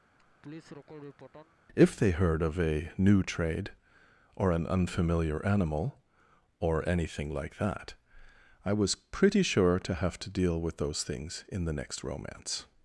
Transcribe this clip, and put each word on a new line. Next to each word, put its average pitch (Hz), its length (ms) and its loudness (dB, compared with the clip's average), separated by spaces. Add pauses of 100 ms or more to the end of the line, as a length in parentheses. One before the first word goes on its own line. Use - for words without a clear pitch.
(1700)
If 175 220 8
they 107 140 4
heard 82 320 2
of 82 160 -2
a 80 380 0
new 95 260 6
trade, 85 480 -4 (640)
or 95 160 2
an 85 160 0
unfamiliar 85 800 0
animal, 95 560 0 (580)
or 80 300 0
anything 78 440 -2
like 76 260 -8
that, - 360 -4 (720)
I 98 80 0
was 104 240 0
pretty 202 460 2
sure 90 380 4
to 98 140 -4
have 85 260 -4
to - 80 -12
deal 90 320 0
with 82 180 -4
those 76 260 -4
things 73 420 -10
in 92 180 -4
the 80 80 -2
next - 300 -8
romance. - 640 -10 (180)